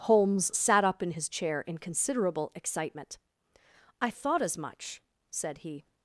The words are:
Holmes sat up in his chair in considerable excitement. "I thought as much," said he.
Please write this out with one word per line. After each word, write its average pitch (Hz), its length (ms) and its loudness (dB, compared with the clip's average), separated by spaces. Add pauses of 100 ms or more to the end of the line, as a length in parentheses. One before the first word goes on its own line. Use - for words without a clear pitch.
Holmes 196 560 4
sat 208 260 6
up 190 200 0
in 175 80 -2
his 160 180 -6
chair 156 320 -2
in 170 160 -8
considerable 175 760 -2
excitement. - 640 -8 (800)
"I 240 120 0
thought 294 320 0
as 180 160 -2
much," - 420 -10 (300)
said 156 340 -6
he. 151 220 -10 (180)